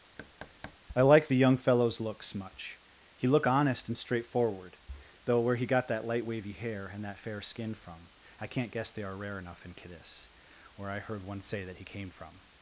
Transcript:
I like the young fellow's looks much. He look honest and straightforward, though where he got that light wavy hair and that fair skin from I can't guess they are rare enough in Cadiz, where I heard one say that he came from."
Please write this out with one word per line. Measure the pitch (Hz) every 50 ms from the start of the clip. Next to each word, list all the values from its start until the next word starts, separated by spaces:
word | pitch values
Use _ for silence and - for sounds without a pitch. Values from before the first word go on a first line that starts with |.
| _ - - - - - - - - - - - - - - - - - -
I | 127 131
like | 135 147 156 151
the | - 135
young | 127 131 131 131
fellow's | 127 - 135 127 120 120 117 110 -
looks | 110 110 101 - - - -
much. | 101 95 95 - - - - - - - - - - - - -
He | - -
look | 127 139 151 -
honest | 123 127 139 147 139 123 - -
and | - 117
straightforward, | - - - 123 117 117 - - 123 120 110 98 95 92 90 - - - - - - - - - - -
though | - 120 120
where | 117 123 123
he | 117 127
got | - 131 127 123
that | - 117 110 110
light | 117 117 120 110
wavy | 113 113 113 98 104 98
hair | 92 113 117 107 98 98 95 101
and | 104 104
that | 101 98
fair | - - 113 107 104
skin | - - - - 117 110 107
from | - - 87 85 82 85 87 - - - - - -
I | 107
can't | 101 - 131 123 104
guess | - 117 110 -
they | - 113 104
are | 98 95
rare | 98 101 101 101
enough | 95 92 87 85 - -
in | 95 87
Cadiz, | - - 90 87 80 - - - - - - - - - - - - - - -
where | - 98 98
I | 98 101
heard | - - 110 101 92
one | 95 101 101
say | - - 113 101 95
that | 92 92
he | - 95
came | - - 101 98 92
from." | - - 90 80 82 95 - - - -